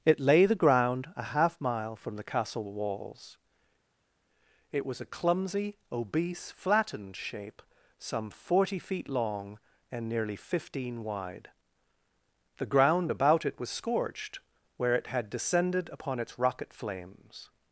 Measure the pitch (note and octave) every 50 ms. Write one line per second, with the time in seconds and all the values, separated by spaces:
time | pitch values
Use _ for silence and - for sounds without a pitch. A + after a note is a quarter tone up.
0 | _ D#3+ D3+ - C3+ C3+ D3 E3+ F#3+ F#3+ A3 F#3 E3+ D3+ C3 B2 B2 B2 B2 B2+
1 | B2+ E3 - B2 A2+ A2+ A#2 D3 D#3+ E3+ - _ C#3+ B2+ A#2+ A2+ G#2+ A2+ A2+ G#2+
2 | - - G#2 G#2 G#2 - - B2+ A2 - - A#2+ G#2+ G2+ G2+ G#2 G#2 G#2 G2 G#2
3 | G#2 G#2 - - - - - _ _ _ _ _ _ _ _ _ _ _ _ _
4 | _ _ _ _ _ _ _ _ _ _ _ _ _ _ - C#3+ C3+ C#3 A#2+ -
5 | - _ - - - E3+ F3 F#3 F#3+ F#3+ G3+ G3+ G3+ G#3 G3+ _ _ _ - A#2+
6 | A#2 G2+ - D#3 E3+ F3 E3+ - - - - - - F#3 G3+ A3 G#3+ - - A2+
7 | G2+ F#2+ F#2 - - - - G#2 G2+ G#2+ _ - _ _ _ _ _ _ _ _
8 | - - C#3 A2+ A2 G#2+ - - - - E3+ F#3+ G3 - G3 F3+ - - F#3+ F3+
9 | - - C3+ B2+ A#2 G#2+ G#2 G2+ G2 G2+ G#2 G#2+ _ _ _ _ _ _ - A#2+
10 | A#2 A2+ A#2 A#2 A2 G#2+ G#2 - - - - E3 - - - C#3 B2+ B2 A#2+ A#2
11 | A2 A2 G#2 G2 F#2 F2+ F2+ G#2 - - _ _ _ _ _ _ _ _ _ _
12 | _ _ _ _ _ _ _ _ _ _ _ - C3+ G#2+ C#3 C#3 C3+ D3 E3+ F3+
13 | F3+ D3 G#2+ F2 C3+ C#3+ D#3+ D#3+ - C#3+ - - B2 - - - - A#3 A#3+ G3
14 | A#2+ A2+ - - - - - - _ _ _ _ _ _ _ - B2 B2 A#2+ B2
15 | - - C3 B2+ A2 G#2 A2+ A2+ - - - F3 F3+ F3+ F3+ F#3 E3+ - - -
16 | - C#3 C3 A#2+ A#2 - - - B2 B2+ B2 - C#3+ _ - - B2+ G#2+ F#2+ F#2
17 | F2+ F#2 G2 - - G#2+ - - - - _ _ _ _